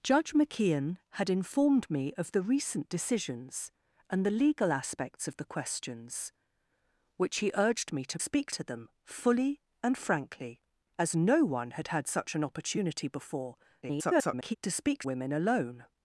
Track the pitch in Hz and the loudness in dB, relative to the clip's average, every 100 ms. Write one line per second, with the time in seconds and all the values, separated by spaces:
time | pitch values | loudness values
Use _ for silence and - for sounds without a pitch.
0 | - 277 320 302 294 - 202 147 143 180 | 4 2 4 2 2 2 2 2 0 -4
1 | _ - 196 185 180 - 285 269 - 147 | _ -4 0 0 0 2 6 4 2 -2
2 | 135 - 165 202 190 277 - - - 175 | -2 -4 -2 0 2 0 0 -4 -4 -4
3 | - 226 - 120 127 - - _ _ _ | 0 -2 -2 -8 -8 -10 -12 _ _ _
4 | _ 190 196 214 285 294 185 135 - - | _ 0 2 4 2 4 2 2 -2 -6
5 | 127 - - - - 135 123 - - 117 | -8 -6 -8 -8 -8 -6 -6 -8 -8 -12
6 | 120 - - _ _ _ _ _ _ _ | -10 -10 -10 _ _ _ _ _ _ _
7 | _ - 185 - 208 208 214 226 - 147 | _ -4 -2 0 0 2 2 2 -2 -4
8 | 131 165 - 285 277 - - 120 113 _ | -4 -6 -2 -2 -2 -8 -8 -8 -12 _
9 | - - 240 240 269 285 _ _ 247 262 | -18 0 2 4 2 -2 _ _ -2 0
10 | - 165 135 - 123 117 _ _ _ - | 0 0 0 -10 -12 -12 _ _ _ -2
11 | 165 165 180 302 247 127 120 143 - 160 | 2 4 6 6 4 2 -2 -6 -2 -2
12 | - - - 160 147 - - 208 180 - | 0 -4 -2 -2 -2 -4 -4 0 0 -2
13 | 139 143 - 147 127 - _ _ - 147 | -6 -6 -6 -6 -6 -12 _ _ -4 -2
14 | 156 339 170 123 - 226 196 - - 285 | 2 4 2 -2 -4 -6 -4 -2 -2 0
15 | 135 127 131 147 180 247 120 120 - _ | -2 -2 -2 0 2 2 -2 -8 -20 _